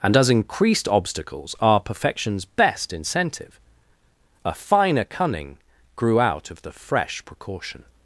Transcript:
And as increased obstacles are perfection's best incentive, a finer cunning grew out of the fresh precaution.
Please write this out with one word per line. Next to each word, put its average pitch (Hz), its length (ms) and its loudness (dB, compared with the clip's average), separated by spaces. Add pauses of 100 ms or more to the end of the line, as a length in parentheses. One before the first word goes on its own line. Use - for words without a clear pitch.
And 104 140 4
as 131 120 6
increased 131 580 2
obstacles 80 720 -4
are 110 200 6
perfection's - 680 -4
best - 460 0
incentive, - 680 -6 (840)
a 113 100 -2
finer 190 500 2
cunning 78 540 -4 (380)
grew 113 240 2
out 98 300 0
of - 140 -18
the 78 80 -12
fresh - 540 -4
precaution. - 580 -14 (220)